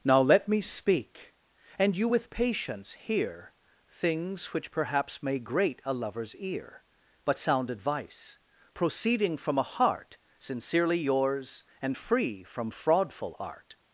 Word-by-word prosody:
Now 135 0 +6
let 195 +9 +6
me 215 0 +2
speak, 185 - +4 0.4
and 195 0 +3
you 220 +5 +1
with 235 0 0
patience 225 - -2
hear, 405 - -4 0.3
Things 175 +2 -3
which 160 - -4
perhaps 145 -3 -2
may 135 -1 -2
grate 135 +4 -1
a 135 - -1
lover's 115 -2 -6
ear, 190 -2 -9 0.4
But - - +1
sound 130 -1 +3
advice, 135 +3 -3 0.4
proceeding 200 0 +3
from 145 0 -2
a - - +5
heart - - -1 0.2
Sincerely 170 +7 +2
yours, 135 -2 0 0.2
and 135 0 -3
free 165 - -1
from 110 +4 -7
fraudful 185 - 0
art. - - -12
155 Hz, 135 wpm, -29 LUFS, 130-195 Hz, 0.4 s, Now